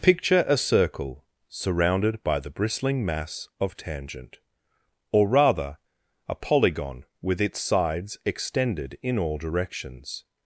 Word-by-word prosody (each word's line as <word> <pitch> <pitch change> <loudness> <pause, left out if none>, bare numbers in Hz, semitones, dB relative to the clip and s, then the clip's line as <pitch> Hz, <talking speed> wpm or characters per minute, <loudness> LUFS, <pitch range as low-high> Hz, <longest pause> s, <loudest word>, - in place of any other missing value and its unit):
Picture 185 0 +6
a 145 - +4
circle 70 - +1 0.2
surrounded 95 +5 0
by - - +1
the - - -10
bristling 120 +4 -1
mass 80 -2 -5
of 95 -2 -2
tangent, 70 -5 -10 0.7
or 105 -1 +6
rather 100 - +4 0.5
a - - -3
polygon 65 -3 +1 0.2
with 95 +1 -1
its 105 -2 0
sides 85 +6 0
extended 110 - -2
in 125 -3 0
all 80 -5 -2
directions. 80 -6 -5
95 Hz, 120 wpm, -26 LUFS, 75-110 Hz, 0.7 s, Picture